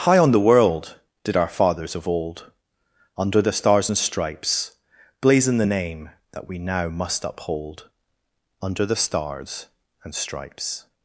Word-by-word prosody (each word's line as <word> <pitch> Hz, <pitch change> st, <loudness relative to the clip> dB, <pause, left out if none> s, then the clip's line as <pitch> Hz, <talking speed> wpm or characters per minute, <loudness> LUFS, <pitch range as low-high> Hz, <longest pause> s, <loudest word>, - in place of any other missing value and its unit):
High 180 Hz, +1 st, +7 dB
on 165 Hz, -6 st, +7 dB
the 110 Hz, -, +6 dB
world 105 Hz, -7 st, +4 dB, 0.3 s
did 105 Hz, -3 st, -1 dB
our 85 Hz, -1 st, +3 dB
fathers 85 Hz, -3 st, 0 dB
of 90 Hz, -2 st, -9 dB
old, 85 Hz, -1 st, -5 dB, 0.7 s
Under 100 Hz, +2 st, +2 dB
the 110 Hz, 0 st, +2 dB
stars 100 Hz, 0 st, +3 dB
and 105 Hz, -, +1 dB
stripes, -, -, -1 dB, 0.4 s
Blazon 130 Hz, -2 st, +5 dB
the 110 Hz, -, +2 dB
name 85 Hz, -7 st, -3 dB, 0.2 s
that -, -, -12 dB
we 95 Hz, -1 st, -10 dB
now 90 Hz, -1 st, -3 dB
must 85 Hz, +2 st, -3 dB
uphold, 75 Hz, 0 st, -8 dB, 0.7 s
Under 95 Hz, +2 st, -3 dB
the 115 Hz, -, -1 dB
stars 70 Hz, -10 st, -3 dB, 0.4 s
and -, -, -14 dB
stripes. -, -, -6 dB
95 Hz, 145 wpm, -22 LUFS, 85-105 Hz, 0.7 s, High